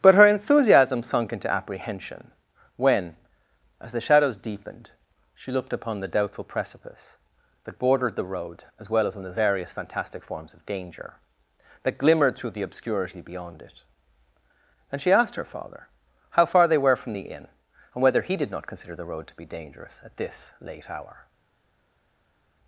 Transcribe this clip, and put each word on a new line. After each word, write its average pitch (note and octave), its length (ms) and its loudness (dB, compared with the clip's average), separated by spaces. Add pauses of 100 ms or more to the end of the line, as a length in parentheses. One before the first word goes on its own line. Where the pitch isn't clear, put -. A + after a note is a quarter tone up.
But F#3+ 140 10
her G3+ 100 10
enthusiasm G#3 760 4
sunk A#2+ 280 0
into G#2+ 200 -4
apprehension, G2 760 -8 (460)
when, A2 380 2 (680)
as - 120 -16
the A#2+ 100 -4
shadows D3 340 4
deepened, G2+ 560 -12 (440)
she - 160 -12
looked B2+ 220 -2
upon A2+ 260 -4
the F#2+ 80 -6
doubtful G#2 360 -2
precipice, - 760 -10 (480)
that - 140 -14
bordered B2 380 0
the A2 80 -4
road, F2 400 -8 (140)
as G2+ 100 -16
well A2 180 2
as F#2 80 -4
on G2 80 -10
the F#2 100 -10
various G2 380 0
fantastic - 540 -10
forms D#2+ 300 -12
of E2+ 100 -20
danger, F#2 520 -10 (680)
that - 160 -2
glimmered D3 360 4
through A2+ 180 -8
the G#2 100 -6
obscurity F#2+ 580 -6
beyond E2+ 400 -12
it; - 220 -20 (1080)
and C#3 120 -8
she F3+ 100 4
asked A3 240 2
her - 80 -6
father, - 440 -12 (420)
how E3+ 160 4
far F3 200 6
they D#3 120 4
were C3+ 180 4
from A#2 160 -10
the G2+ 120 -6
inn, D2+ 260 -14 (480)
and B2+ 60 -2
whether B2 200 4
he - 140 -4
did C3+ 160 -4
not D#2+ 160 -8
consider F2+ 260 -12
the E2+ 120 -10
road D#2+ 200 -8
to - 100 -20
be E2 80 -14
dangerous D#2+ 600 -14
at - 140 -20
this - 420 -8
late - 280 -14
hour. - 380 -14 (1400)